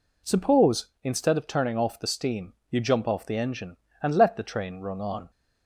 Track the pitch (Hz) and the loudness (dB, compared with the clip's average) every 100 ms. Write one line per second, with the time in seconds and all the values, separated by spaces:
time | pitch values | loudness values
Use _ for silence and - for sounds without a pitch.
0 | _ _ - 190 - 277 175 113 - _ | _ _ -2 0 4 6 6 4 -6 _
1 | 131 120 - 156 - 151 127 113 117 - | -6 0 0 0 0 -2 0 0 -2 -2
2 | - - 135 110 90 _ _ 123 117 123 | -8 -4 -4 -4 -8 _ _ -2 2 0
3 | 113 107 - 110 123 127 92 87 _ _ | 0 -4 -4 -4 -4 -6 -12 -14 _ _
4 | 147 151 226 - 107 113 95 92 98 95 | -2 4 4 4 -8 -6 -6 -8 -8 -6
5 | 104 101 90 _ _ _ | -4 -6 -10 _ _ _